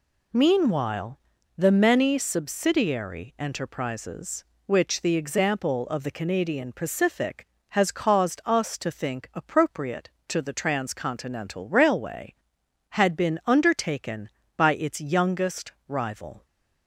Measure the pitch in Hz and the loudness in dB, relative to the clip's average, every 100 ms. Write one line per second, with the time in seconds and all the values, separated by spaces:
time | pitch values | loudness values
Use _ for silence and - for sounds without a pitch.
0 | _ _ _ 226 302 392 294 160 117 104 | _ _ _ 2 4 6 4 2 0 -2
1 | 104 131 _ _ _ - 190 196 214 247 | -6 -14 _ _ _ 2 4 6 6 6
2 | 269 277 - 170 147 - 320 330 196 127 | 4 0 -2 -4 -6 -2 0 2 0 -2
3 | 98 85 104 - 143 135 135 - 123 113 | -4 -8 -12 -8 -8 -6 -8 -6 -6 -6
4 | - - 185 - _ _ - 196 170 - | -8 -10 -10 -12 _ _ 2 2 2 0
5 | 175 165 151 - 190 208 165 127 123 151 | 0 0 0 0 2 0 0 -2 -2 -4
6 | 135 - 165 185 170 143 127 - 165 - | -6 -6 -2 0 -2 -4 -8 -8 -8 0
7 | 349 - 110 - - _ _ 208 196 - | -2 0 -8 -8 -20 _ _ 0 0 0
8 | 220 202 185 - - 226 220 - 175 - | 2 4 2 -2 0 0 0 -6 -8 -4
9 | 143 127 - - - 311 330 - 131 113 | -6 -6 -10 -14 0 2 2 0 -6 -6
10 | - _ - 170 139 131 165 143 131 - | -12 _ -4 -4 -2 -4 -2 0 -2 -4
11 | 143 123 - 120 98 92 101 202 311 185 | -6 -6 -8 -8 -10 -10 -2 4 4 2
12 | 107 58 - _ _ _ _ _ _ - | -4 -10 -14 _ _ _ _ _ _ 2
13 | 190 165 170 160 - 269 339 330 - 143 | 2 4 -2 0 2 4 4 0 -4 -6
14 | - 110 104 _ _ - 160 151 151 - | -6 -10 -12 _ _ 2 2 2 -4 -6
15 | 151 180 180 180 185 - - _ - 139 | -2 0 0 0 -4 -6 -16 _ -8 -4
16 | 117 104 78 - _ _ _ _ | -4 -8 -14 -16 _ _ _ _